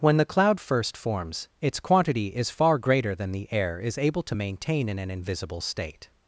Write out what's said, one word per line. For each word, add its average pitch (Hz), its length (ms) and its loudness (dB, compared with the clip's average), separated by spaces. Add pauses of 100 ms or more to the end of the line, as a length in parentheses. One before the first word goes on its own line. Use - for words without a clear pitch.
When 151 160 6
the 151 80 6
cloud 196 340 2
first - 380 -2
forms, 90 500 -4 (120)
its - 200 -2
quantity 143 500 2
is 117 200 -2
far 156 300 2
greater 123 340 2
than 95 200 -4
the 98 180 -6
air 90 280 0
is 110 200 -4
able 151 240 0
to - 120 -4
maintain 107 540 -2
in 101 100 -4
an 92 140 -6
invisible 90 480 -6
state. - 500 -8 (180)